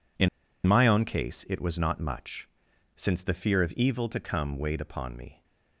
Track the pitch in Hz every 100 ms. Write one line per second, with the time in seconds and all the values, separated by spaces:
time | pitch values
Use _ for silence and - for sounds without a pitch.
0 | _ - 92 _ _ _ 92 107 123 107
1 | 110 82 62 - - 95 85 85 80 -
2 | 78 62 - - - _ _ _ _ -
3 | - 87 - - 107 98 87 - 127 123
4 | 117 - - 85 71 69 76 76 76 -
5 | 64 60 60 - _ _ _ _